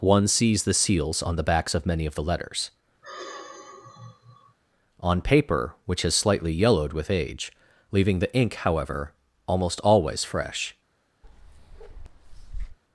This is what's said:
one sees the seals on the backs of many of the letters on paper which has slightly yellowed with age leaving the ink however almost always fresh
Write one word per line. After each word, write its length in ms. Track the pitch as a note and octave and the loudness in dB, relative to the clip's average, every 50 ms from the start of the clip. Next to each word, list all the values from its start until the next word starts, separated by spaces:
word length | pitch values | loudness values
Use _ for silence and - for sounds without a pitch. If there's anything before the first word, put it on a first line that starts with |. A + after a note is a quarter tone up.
one 260 | - F#2+ G2 G2+ G2+ | 6 6 6 6 6
sees 360 | G#2 - - A#2 A2+ G#2+ G2 - | 4 2 4 4 4 4 2 2
the 100 | G2+ F#2+ | 0 2
seals 480 | - - - G2+ E2 C#2+ D#2 D#2+ - | 2 2 2 2 2 2 0 -4 -4
on 140 | - - E2+ | -2 -2 -2
the 80 | D#2+ | 0
backs 320 | D#2+ E2+ E2 D#2+ D#2 - - | 0 2 0 0 0 0 -4
of 100 | - - | -2 0
many 220 | F2 E2+ D#2+ D#2 | 0 -2 0 -2
of 80 | D2+ - | -4 -4
the 80 | - | -4
letters 480 | D2+ D#2+ E2+ - - - - - - - _ _ _ _ _ _ - - - - - - - - - - - - - - - - - - - - A#2 A#2 - _ _ - - - _ _ _ _ _ _ _ _ _ _ _ - | -2 -2 -2 -4 -4 -8 -8 -8 -8 -8 _ _ _ _ _ _ -20 -18 -14 -14 -14 -14 -14 -14 -16 -16 -18 -18 -18 -20 -20 -20 -20 -20 -20 -18 -18 -20 -20 _ _ -20 -20 -20 _ _ _ _ _ _ _ _ _ _ _ -6
on 240 | - F2 F2+ F2+ - | 0 0 0 2 4
paper 500 | - C3+ D3+ C#3+ - E2 C2 A#1+ - - _ _ | 4 4 4 4 2 -2 -2 -2 -4 -8 _ _
which 160 | - F2+ - - | -6 -4 -2 0
has 100 | E2+ - | 0 0
slightly 400 | - - G#2 G2+ - E2 E2+ D#2+ | 2 2 2 2 2 0 -2 0
yellowed 400 | E2 G#2 A#2+ A2 D#2+ D2+ C#2 D2 | 2 4 4 4 4 2 -2 -4
with 160 | D#2 D2+ - | -6 -2 -2
age 420 | G2 F2 C#2+ A1+ - - - - _ _ _ _ _ _ _ _ | -2 -2 -2 -4 -6 -10 -12 -14 _ _ _ _ _ _ _ _
leaving 280 | - G2 F#2+ G#2 F#2+ F2 | 2 2 4 4 2 2
the 120 | - - - | 0 0 2
ink 180 | B2+ B2 G2+ - - | 2 2 2 -2 -2
however 520 | - F#2 E2 D#2 C#2 - C2 C#2+ D2 - _ _ _ _ _ _ _ | 0 0 0 0 -2 -4 -6 -6 -8 -8 _ _ _ _ _ _ _
almost 320 | - F#2+ F#2 F2+ E2+ - - | -2 0 2 2 0 -2 2
always 440 | - G#2 G#2+ G#2 D#2+ D2 - - - | 4 6 6 6 4 2 -4 -4 -6
fresh 520 | - - C3 - - - - - - - _ _ _ _ _ _ _ _ _ - - - - - - - - - - - - - - - - - - - - _ - - - - - - - - - - _ _ _ | -4 -4 -4 -4 -4 -6 -8 -8 -8 -10 _ _ _ _ _ _ _ _ _ -20 -20 -20 -20 -20 -20 -20 -20 -20 -20 -20 -18 -18 -18 -16 -16 -16 -16 -18 -20 _ -18 -18 -18 -14 -8 -4 -4 -4 -6 -8 _ _ _